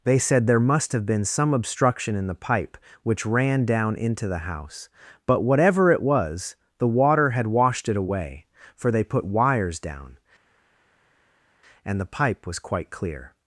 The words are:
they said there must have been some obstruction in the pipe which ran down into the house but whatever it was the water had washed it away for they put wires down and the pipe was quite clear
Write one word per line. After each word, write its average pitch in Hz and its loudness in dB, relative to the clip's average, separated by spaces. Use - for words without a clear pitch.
they 127 4
said 123 2
there 117 4
must 139 2
have 110 -2
been 104 0
some 151 0
obstruction 120 0
in 98 -2
the 92 -4
pipe - -4
which 113 -2
ran 127 0
down 110 0
into 113 -4
the 87 -4
house 80 -10
but 127 2
whatever 175 4
it 160 2
was 95 -2
the 123 2
water 143 4
had 120 -2
washed 120 0
it 110 0
away 92 -4
for - -2
they 110 2
put 127 -2
wires 101 0
down 69 -14
and 98 -4
the 95 -2
pipe 120 -4
was 87 -8
quite - -6
clear 71 -10